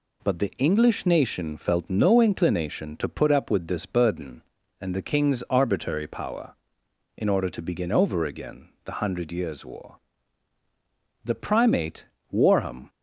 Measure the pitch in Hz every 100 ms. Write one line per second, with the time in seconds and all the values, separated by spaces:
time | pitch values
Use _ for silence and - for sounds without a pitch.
0 | _ _ - 85 101 - 147 208 240 208
1 | 180 170 123 - 80 76 - 87 - 95
2 | 151 240 226 196 165 95 78 - 76 76
3 | - - 147 143 - 101 85 87 - 123
4 | 120 80 69 62 _ _ _ _ 92 92
5 | - 147 147 127 - 127 131 95 - 76
6 | 76 - 71 52 - _ _ _ _ _
7 | _ - 104 98 92 - 85 87 87 117
8 | 190 92 78 71 65 57 78 _ - -
9 | 104 90 82 87 87 73 64 55 - -
10 | _ _ _ _ _ _ _ _ _ _
11 | _ _ 110 117 - 214 240 110 80 -
12 | - _ _ 101 156 180 87 64 65 _